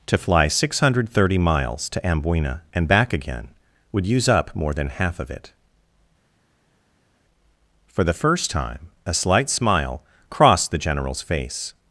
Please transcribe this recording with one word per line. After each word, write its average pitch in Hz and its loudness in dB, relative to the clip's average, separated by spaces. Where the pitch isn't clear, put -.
To 101 0
fly 82 4
six - -2
hundred 123 2
thirty 95 2
miles 76 0
to - -6
Amboina 80 -2
and 85 0
back 101 4
again 67 -8
would 92 -2
use 120 0
up 107 2
more 76 -2
than 71 -4
half 87 -4
of 69 -10
it." - -14
For 101 0
the 85 2
first 170 0
time 69 -6
a 85 -4
slight 104 2
smile 76 0
crossed 123 4
the 82 -2
general's 69 -2
face. - -6